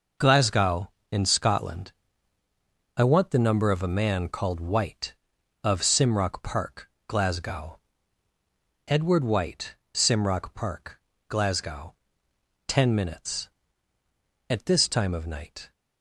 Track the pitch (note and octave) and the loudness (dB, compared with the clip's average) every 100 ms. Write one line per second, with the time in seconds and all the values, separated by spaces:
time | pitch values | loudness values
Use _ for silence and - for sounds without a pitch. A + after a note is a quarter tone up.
0 | _ _ C3+ C#3 A#2+ A2 F#2+ F2 G2+ _ | _ _ 4 6 4 2 2 0 -6 _
1 | _ G2+ F#2+ - A2+ G#2 G2 F2 F#2+ _ | _ -2 0 2 2 0 -4 -10 -14 _
2 | _ _ _ _ _ _ _ _ _ - | _ _ _ _ _ _ _ _ _ 0
3 | B2 D#3+ G3 C3 A2+ G#2+ G#2 F#2 F#2 F#2+ | 4 4 4 2 4 4 2 0 -2 0
4 | G#2+ F#2+ F2 - G2 E2+ E2+ G#2+ F#2 - | 0 -2 -4 -4 -4 -4 -2 -2 -2 -8
5 | - _ _ _ _ _ G#2+ F#2+ - - | -14 _ _ _ _ _ -2 0 0 2
6 | C3 G#2+ F#2 - - A2 E2+ - - _ | 2 2 -2 -4 -6 -4 -6 -14 -20 _
7 | - G#2+ F#2+ F2 - D#2 D#2+ - _ _ | -6 -2 0 -2 -6 -10 -12 -18 _ _
8 | _ _ _ _ _ _ _ _ - D3+ | _ _ _ _ _ _ _ _ -4 -2
9 | D#3+ F3 B2 G#2 G2+ - - - _ - | 2 0 2 0 -2 -8 -16 -16 _ -2
10 | - A2 G2+ F#2 - - G#2 - - - | 2 2 2 -2 -6 -8 -8 -8 -16 -20
11 | _ _ _ G#2+ G2+ F#2 E2 D2 D#2+ _ | _ _ _ -2 0 -2 -6 -12 -16 _
12 | _ _ _ _ _ _ - - B2+ A2 | _ _ _ _ _ _ -2 2 4 2
13 | F2+ E2+ - - - _ _ _ _ _ | -2 -8 -10 -10 -10 _ _ _ _ _
14 | _ _ _ _ _ A2+ - F3+ - B2 | _ _ _ _ _ -4 0 2 2 0
15 | G2 E2+ D#2+ D2+ D2+ - - _ _ _ | 0 -2 -6 -10 -12 -18 -20 _ _ _